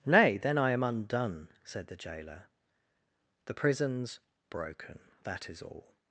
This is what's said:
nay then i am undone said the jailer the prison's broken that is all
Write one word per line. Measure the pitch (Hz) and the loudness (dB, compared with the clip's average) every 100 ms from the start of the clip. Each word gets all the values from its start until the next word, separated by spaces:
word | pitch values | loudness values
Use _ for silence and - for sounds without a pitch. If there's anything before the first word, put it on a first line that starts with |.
nay | 139 185 185 101 | 6 8 8 4
then | 139 147 | 2 4
i | 131 | 4
am | 123 | 4
undone | 127 117 104 120 120 80 76 - | 2 0 -2 0 0 -4 -10 -20
said | - 107 87 | -10 -10 -10
the | |
jailer | 92 87 80 78 76 - _ _ _ _ _ _ _ _ _ | -12 -10 -10 -10 -14 -18 _ _ _ _ _ _ _ _ _
the | - | -10
prison's | - 147 135 143 127 120 - _ _ _ | 0 2 2 0 -2 -6 -10 _ _ _
broken | 85 80 78 - 76 _ _ | -8 -6 -10 -16 -18 _ _
that | - 95 - | -8 -8 -10
is | 85 | -12
all | - 82 - _ _ | -14 -14 -18 _ _